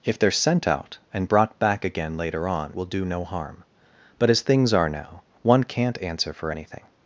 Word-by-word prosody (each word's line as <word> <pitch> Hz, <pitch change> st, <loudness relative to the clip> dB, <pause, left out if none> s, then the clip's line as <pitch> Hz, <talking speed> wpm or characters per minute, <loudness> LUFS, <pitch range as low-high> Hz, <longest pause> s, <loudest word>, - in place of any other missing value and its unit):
"If -, -, -1 dB
they're -, -, +4 dB
sent 165 Hz, +3 st, +2 dB
out -, -, -2 dB, 0.2 s
and 95 Hz, -1 st, -3 dB
brought 110 Hz, +2 st, +3 dB
back 105 Hz, -3 st, +1 dB
again 80 Hz, -3 st, -5 dB
later 80 Hz, +1 st, -4 dB
on 75 Hz, -6 st, -4 dB
will 90 Hz, 0 st, -6 dB
do 95 Hz, +1 st, -4 dB
no 90 Hz, -1 st, -4 dB
harm, 85 Hz, -5 st, -9 dB, 0.5 s
but 120 Hz, 0 st, +4 dB
as 115 Hz, 0 st, +5 dB
things 130 Hz, -2 st, +3 dB
are 85 Hz, -6 st, +4 dB
now 75 Hz, 0 st, -11 dB, 0.2 s
one 125 Hz, +3 st, +6 dB
can't 120 Hz, 0 st, -3 dB
answer 85 Hz, -3 st, -3 dB
for 80 Hz, -, -7 dB
anything." 75 Hz, 0 st, -9 dB
95 Hz, 205 wpm, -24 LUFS, 80-115 Hz, 0.5 s, one